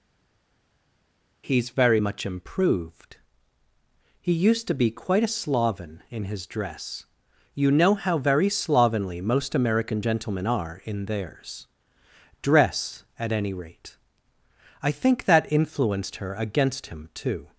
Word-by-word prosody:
"He's 125 -3 +1
very 120 -3 +4
much 100 -1 -3
improved. 90 - -3 1.0
He 175 - -2
used 220 +7 +2
to - - +1
be 120 -4 +2
quite 185 - +1
a - - +2
sloven 115 - -2
in 115 -3 -7
his 100 -2 -7
dress; 100 -8 -7 0.5
you 140 -1 +2
know 170 +8 +6
how 180 -4 -1
very 145 +7 +3
slovenly 115 - +2
most 130 +7 -1
American 115 -5 0
gentlemen 110 -3 -3
are 90 -7 -3
in 100 -2 -6
theirs 100 -5 -7 0.8
dress, - - +3
at 115 -1 -3
any 100 -3 -1
rate. 85 -2 -13 0.9
I 145 - +1
think 255 - +1
that 160 -5 +5
influenced 135 -10 0
her 95 -1 -7
against 130 +5 -1
him 80 -1 -13
too." - - -5
115 Hz, 125 wpm, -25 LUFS, 100-145 Hz, 1.0 s, know